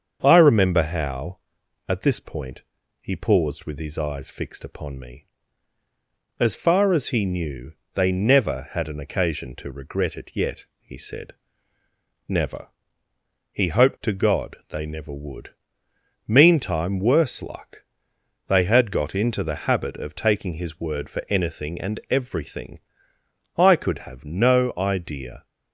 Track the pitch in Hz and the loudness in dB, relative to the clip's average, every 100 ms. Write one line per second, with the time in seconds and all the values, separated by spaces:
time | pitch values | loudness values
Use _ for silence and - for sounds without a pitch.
0 | _ _ 139 175 156 110 95 85 78 85 | _ _ 6 8 8 6 4 4 0 -2
1 | 71 65 78 - _ _ _ _ - 95 | -2 -4 -8 -12 _ _ _ _ -6 0
2 | 143 - - 80 65 - _ _ _ _ | 0 -2 -6 -8 -8 -12 _ _ _ _
3 | - 90 - 98 76 69 - 73 78 76 | -8 -6 2 4 2 -4 -8 -6 -6 -4
4 | 76 71 71 - 76 - - - 73 67 | -4 -4 -10 -10 -10 -8 -14 -10 -8 -8
5 | 62 65 _ _ _ _ _ _ _ _ | -12 -16 _ _ _ _ _ _ _ _
6 | _ _ _ _ 117 - - 185 202 170 | _ _ _ _ 0 2 2 4 4 2
7 | - 120 98 90 80 65 65 - _ - | 0 0 0 0 -2 -6 -12 -18 _ 0
8 | 92 92 107 139 98 65 64 87 78 73 | 0 2 4 4 2 -6 -6 -4 -4 -6
9 | 73 101 87 78 65 - - 67 69 95 | -6 -2 -2 -2 -10 -10 -10 -10 -6 -2
10 | 87 71 - - 80 67 - _ _ 64 | -2 -4 -10 -2 -2 -4 -20 _ _ -12
11 | - 53 50 - _ _ _ _ _ _ | -10 -10 -12 -18 _ _ _ _ _ _
12 | _ _ - 92 73 - - _ _ _ | _ _ -2 -2 -2 -6 -14 _ _ _
13 | _ _ _ _ _ - 90 90 135 - | _ _ _ _ _ -2 0 4 2 2
14 | - 98 107 87 58 - _ 78 78 78 | -4 0 2 0 -2 -14 _ -8 -6 -8
15 | 73 71 73 60 - _ _ _ _ _ | -8 -10 -8 -12 -14 _ _ _ _ _
16 | _ _ - 113 165 165 - 80 90 95 | _ _ 2 8 8 6 0 -2 0 0
17 | 104 147 147 - - - - - _ _ | 2 2 0 -4 -10 -12 -16 -20 _ _
18 | _ _ _ _ _ 95 90 120 110 90 | _ _ _ _ _ 2 6 4 4 -2
19 | 73 95 117 104 80 73 - 123 69 - | -2 0 0 0 -4 -4 0 0 -2 -6
20 | 76 - 110 110 92 80 85 - 82 73 | -10 -2 0 0 -2 -4 -6 -4 -4 -4
21 | 73 - - 98 85 - 76 85 98 107 | -4 -8 -2 -2 -2 -4 -8 -6 -6 -6
22 | _ 135 127 85 71 - 62 - _ _ | _ -4 -2 -8 -6 -12 -12 -16 _ _
23 | _ _ _ _ _ - 185 180 - 80 | _ _ _ _ _ 2 4 4 2 -4
24 | - 64 73 87 123 127 123 - 98 95 | -8 -12 -8 0 4 4 2 -2 -2 -2
25 | 85 71 64 - _ _ _ | -4 -8 -8 -14 _ _ _